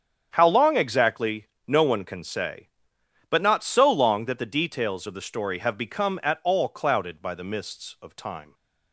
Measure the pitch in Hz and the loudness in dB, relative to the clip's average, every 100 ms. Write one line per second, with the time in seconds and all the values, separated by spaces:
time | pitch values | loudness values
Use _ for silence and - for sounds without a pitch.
0 | _ _ _ - 170 202 302 277 139 120 | _ _ _ 4 6 6 4 4 0 2
1 | 113 - 113 107 _ _ - 147 151 110 | 2 2 -4 -4 _ _ 0 2 4 0
2 | 92 92 87 107 85 - _ _ _ _ | -4 -12 -8 -6 -6 -8 _ _ _ _
3 | _ _ _ 165 202 220 - - 285 180 | _ _ _ 0 2 0 0 4 4 6
4 | 120 104 117 127 117 139 170 - 110 95 | 2 2 -2 -6 -4 -4 -4 -4 -4 -4
5 | 104 92 - 120 101 90 117 104 113 - | -8 -10 -8 -6 -4 -2 -4 -4 -8 -2
6 | 202 190 147 160 170 185 131 - 147 117 | -2 -2 -4 -2 0 0 -2 -2 0 0
7 | 87 80 92 87 90 107 - - - - | -2 -8 -8 -8 -6 -8 -8 -16 -18 -18
8 | 85 - 107 85 76 _ _ _ _ | -20 -12 -10 -10 -14 _ _ _ _